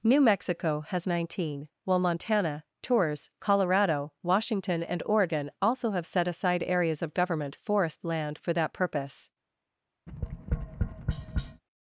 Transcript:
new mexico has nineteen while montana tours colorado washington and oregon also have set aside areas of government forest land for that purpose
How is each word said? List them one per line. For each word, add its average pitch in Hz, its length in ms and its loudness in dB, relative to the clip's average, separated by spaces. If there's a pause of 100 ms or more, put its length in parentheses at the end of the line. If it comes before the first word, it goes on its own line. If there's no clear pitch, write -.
new 247 160 6
mexico 185 640 2
has 175 240 -4
nineteen 165 640 -2 (140)
while 185 160 2
montana 175 640 0 (180)
tours 165 480 0 (100)
colorado 185 840 2
washington 185 600 0
and 170 240 -4
oregon 165 460 0 (100)
also 233 280 0
have 185 160 -2
set 175 200 0
aside 180 380 0
areas 170 380 0
of 156 100 -4
government 165 420 -2
forest 196 480 -2
land 156 360 -2
for - 160 -2
that 160 180 0
purpose - 580 -4 (2500)